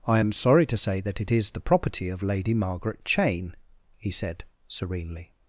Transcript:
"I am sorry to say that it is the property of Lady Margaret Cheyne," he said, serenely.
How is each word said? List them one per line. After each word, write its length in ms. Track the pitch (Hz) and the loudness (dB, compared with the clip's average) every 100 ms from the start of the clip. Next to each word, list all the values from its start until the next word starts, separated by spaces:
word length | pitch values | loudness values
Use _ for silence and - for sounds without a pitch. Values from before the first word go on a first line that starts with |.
"I 140 | - 110 | 2 2
am 140 | 107 | 2
sorry 340 | - 127 156 165 | 2 6 6 4
to 100 | 113 | 0
say 240 | - 95 | 0 -2
that 180 | 101 92 | -4 -6
it 100 | 104 | 0
is 200 | 117 107 | 0 0
the 100 | - | -4
property 480 | - 180 - - 90 | 2 2 2 -4 -6
of 140 | 90 | -2
Lady 320 | 98 98 95 | -2 0 0
Margaret 500 | 113 92 90 110 - | 0 0 -2 -6 -6
Cheyne," 500 | - - 175 87 90 - - - _ _ | -2 2 2 0 -6 -12 -20 -20 _ _
he 120 | 104 | -4
said, 340 | - 95 82 - _ _ | -2 -4 -8 -16 _ _
serenely. 680 | - 90 90 82 82 87 _ | -8 -6 -6 -6 -10 -14 _